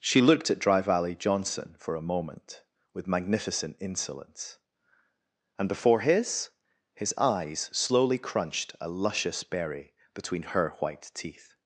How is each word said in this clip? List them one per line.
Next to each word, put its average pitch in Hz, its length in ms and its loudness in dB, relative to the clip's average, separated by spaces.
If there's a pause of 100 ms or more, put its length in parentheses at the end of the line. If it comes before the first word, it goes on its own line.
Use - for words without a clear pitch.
She - 160 4
looked 147 300 6
at - 80 0
Dry 98 240 4
Valley 87 320 0
Johnson 98 640 -2
for - 180 -6
a 80 60 -6
moment 85 640 -6 (280)
with 92 140 -10
magnificent 90 760 -2
insolence, - 800 -10 (1000)
and 98 100 -2
before 113 300 4
his 170 500 0 (460)
his 104 240 4
eyes 92 520 0
slowly 127 460 4
crunched - 640 -4
a 82 80 -6
luscious 92 540 -2
berry 78 500 -6 (220)
between 90 260 -4
her 85 280 0 (100)
white 76 340 -6
teeth. - 420 -14 (100)